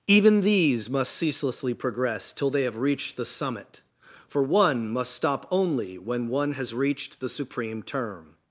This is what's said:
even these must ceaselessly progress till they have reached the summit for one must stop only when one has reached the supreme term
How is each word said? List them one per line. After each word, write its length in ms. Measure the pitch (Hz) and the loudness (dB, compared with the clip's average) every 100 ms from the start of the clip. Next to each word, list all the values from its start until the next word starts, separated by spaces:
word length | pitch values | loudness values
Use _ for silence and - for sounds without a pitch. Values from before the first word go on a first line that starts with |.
| - | 6
even 340 | 202 208 208 | 6 8 6
these 480 | 196 202 156 120 107 | 4 4 4 2 0
must 240 | 135 127 | -2 0
ceaselessly 600 | - 165 - 143 - 131 | 0 0 0 -2 -2 -4
progress 600 | 120 131 110 127 107 - | -2 -4 -2 -2 -2 -8
till 160 | - 139 | -2 0
they 140 | 139 | 0
have 140 | 127 110 | -2 0
reached 380 | 139 139 - - | -2 -2 -4 -6
the 80 | |
summit 560 | 120 - 139 113 - - _ _ - - _ | -6 -4 -4 -6 -10 -20 _ _ -20 -20 _
for 160 | 147 | 0
one 460 | 135 196 180 123 110 | 2 4 4 2 -2
must 240 | 120 123 | -2 -2
stop 320 | - 151 135 - | -2 0 -2 -2
only 460 | 185 185 135 98 92 | 0 2 0 -4 -8
when 300 | 98 123 117 | -4 -4 -2
one 260 | 135 143 | -2 -2
has 200 | 131 120 | -4 -6
reached 460 | 117 139 143 - - | -2 -2 -2 -8 -8
the 100 | 127 | -6
supreme 540 | - 139 - 113 110 | -6 -6 -6 -6 -6
term 520 | 101 139 113 92 80 82 _ | -6 -6 -6 -8 -18 _ _